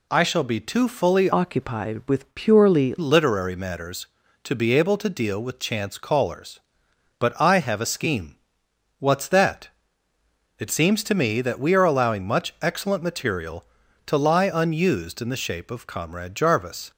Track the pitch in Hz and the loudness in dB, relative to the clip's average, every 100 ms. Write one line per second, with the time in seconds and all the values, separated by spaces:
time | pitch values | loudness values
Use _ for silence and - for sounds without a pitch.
0 | _ 147 175 175 131 110 - 226 247 - | _ 0 2 0 0 -2 -2 -2 -2 2
1 | 175 190 190 180 175 - - 113 101 110 | 2 4 4 2 0 -4 -4 -6 -6 -8
2 | - 135 - - - 214 202 160 131 - | -2 -2 -2 -4 4 6 8 6 2 -2
3 | 143 160 147 101 92 90 95 85 85 95 | 2 4 4 0 -2 -6 -8 -8 -10 -12
4 | - _ _ _ - 120 117 131 170 202 | -16 _ _ _ -8 0 2 4 2 0
5 | 214 180 107 98 120 - - 110 101 - | -2 -4 -4 -2 -6 -8 -6 -4 -6 -10
6 | - 147 98 - - - _ _ _ _ | 0 2 2 -4 -16 -20 _ _ _ _
7 | _ _ 120 - 156 190 127 104 113 - | _ _ -2 2 4 4 2 -4 -4 -4
8 | 147 123 78 _ _ _ _ _ _ _ | -4 -4 -6 _ _ _ _ _ _ _
9 | 139 135 - 190 180 - - _ _ _ | 0 0 2 2 2 -2 -20 _ _ _
10 | _ _ _ _ _ _ 107 - 165 214 | _ _ _ _ _ _ -6 0 2 0
11 | - 196 117 110 123 113 143 190 180 135 | 0 0 0 0 -4 -2 0 4 4 2
12 | 117 104 95 143 - _ 165 - 202 196 | 0 0 -2 -2 -4 _ -6 -4 -4 -4
13 | 170 - 123 92 80 82 _ _ _ _ | -4 -4 -4 -4 -6 -12 _ _ _ _
14 | - 151 147 170 196 165 165 156 185 107 | -2 2 4 2 2 0 0 2 2 0
15 | 82 - 117 127 - 87 - 120 - 98 | -4 -8 -6 -6 -6 -8 -8 -12 -10 -10
16 | 85 87 90 101 160 156 85 - - | -8 -10 -10 -2 2 2 -2 -14 -16